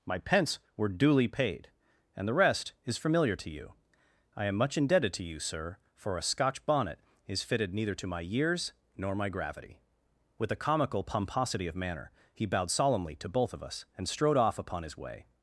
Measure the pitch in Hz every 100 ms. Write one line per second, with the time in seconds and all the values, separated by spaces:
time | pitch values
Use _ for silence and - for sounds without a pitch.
0 | - 92 - 196 151 - _ - 107 92
1 | 143 139 117 - 123 82 - _ _ _
2 | _ - 101 143 180 110 - _ - 113
3 | 151 165 135 90 85 76 58 - _ _
4 | _ _ _ - 101 98 135 - 139 180
5 | 110 85 87 76 - 80 80 95 _ _
6 | 107 87 - - 135 - - 147 95 -
7 | _ _ - 95 - 120 98 101 107 92
8 | 95 87 87 117 160 175 - _ _ -
9 | 98 98 101 90 76 73 - - _ _
10 | _ _ _ _ 110 104 - 156 139 104
11 | - 110 98 131 127 104 87 80 90 80
12 | - _ _ _ 107 101 90 - 139 110
13 | 82 73 - 127 123 76 71 - - -
14 | 92 - 151 143 110 101 - 90 80 -
15 | 65 53 - _